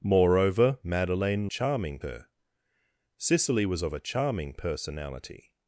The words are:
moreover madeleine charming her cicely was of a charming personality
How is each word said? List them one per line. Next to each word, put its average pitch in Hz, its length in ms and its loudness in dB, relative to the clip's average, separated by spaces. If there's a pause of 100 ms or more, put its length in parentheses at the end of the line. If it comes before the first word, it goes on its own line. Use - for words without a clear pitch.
moreover 95 800 4
madeleine 92 680 0
charming 101 540 -4
her 58 300 -10 (880)
cicely 120 480 0
was 90 160 -2
of 76 120 -2
a 73 60 -6
charming 110 540 -4
personality 73 1000 -8 (140)